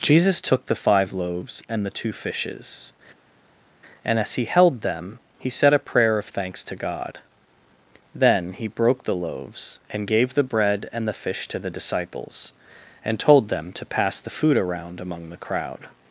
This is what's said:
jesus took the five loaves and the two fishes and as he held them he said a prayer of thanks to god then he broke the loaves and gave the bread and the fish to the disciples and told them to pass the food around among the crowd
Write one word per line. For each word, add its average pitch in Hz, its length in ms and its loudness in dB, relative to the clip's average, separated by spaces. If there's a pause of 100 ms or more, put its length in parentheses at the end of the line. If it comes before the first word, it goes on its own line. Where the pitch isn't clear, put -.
jesus 170 400 4
took - 240 0
the - 100 0
five 98 380 2
loaves 87 560 -4
and 110 160 -2
the 98 60 -4
two - 200 -6
fishes - 800 -6 (1120)
and 117 120 2
as 110 180 0
he 123 100 0
held 165 380 4
them 90 320 -4 (200)
he - 140 -6
said 143 240 4
a 139 60 4
prayer 113 380 2
of 104 100 -4
thanks 92 360 -6
to 95 140 -8
god 87 400 -6 (1000)
then 104 400 4
he 113 120 -6
broke 117 360 2
the 104 120 0
loaves 80 640 -8 (120)
and 104 160 -4
gave 113 260 2
the 143 100 2
bread 104 500 0
and 113 120 -4
the 107 80 -2
fish - 360 -6
to 101 100 -4
the 92 120 -6
disciples - 800 -6 (500)
and 110 140 0
told 131 320 6
them 85 240 -4
to - 100 -10
pass 101 360 0
the - 100 -8
food 156 260 0
around 90 440 -2
among 85 320 -8
the 87 60 -14
crowd 78 500 -6 (240)